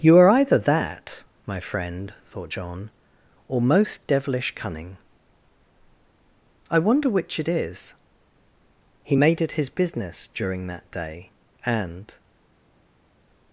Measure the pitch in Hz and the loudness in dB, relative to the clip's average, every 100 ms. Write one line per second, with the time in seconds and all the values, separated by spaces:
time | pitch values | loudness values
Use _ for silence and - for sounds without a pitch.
0 | 156 170 180 254 269 127 101 156 82 90 | 8 8 8 6 4 2 4 0 -2 -8
1 | - - - _ - 92 - 101 87 87 | -16 -18 -20 _ -10 -8 -6 -6 -6 -8
2 | 98 - _ 107 85 - 87 87 107 _ | -10 -14 _ -14 -10 -10 -8 -10 -14 _
3 | _ _ _ _ - 127 123 175 208 - | _ _ _ _ -4 0 4 4 2 -4
4 | - 135 139 127 - - 107 78 87 95 | -2 -2 0 -4 -4 -8 -10 -8 -12 -18
5 | _ _ _ _ _ _ _ _ _ _ | _ _ _ _ _ _ _ _ _ _
6 | _ _ _ _ _ _ _ 165 180 277 | _ _ _ _ _ _ _ 0 2 2
7 | 285 196 - - 151 170 87 90 - - | 2 0 -2 -6 -2 -2 -4 -8 -16 -20
8 | _ _ _ _ _ _ _ _ _ _ | _ _ _ _ _ _ _ _ _ _
9 | - 139 151 165 165 - 139 - 180 120 | -2 2 4 2 -2 -2 -4 -2 -4 -4
10 | 92 - - - 95 92 90 87 _ 92 | -8 -10 -14 -6 -6 -4 -8 -10 _ -10
11 | 80 82 92 _ _ _ - 113 87 87 | -10 -12 -18 _ _ _ -4 -4 -4 -10
12 | 101 - _ _ _ _ _ _ _ _ | -16 -20 _ _ _ _ _ _ _ _
13 | _ _ _ _ _ | _ _ _ _ _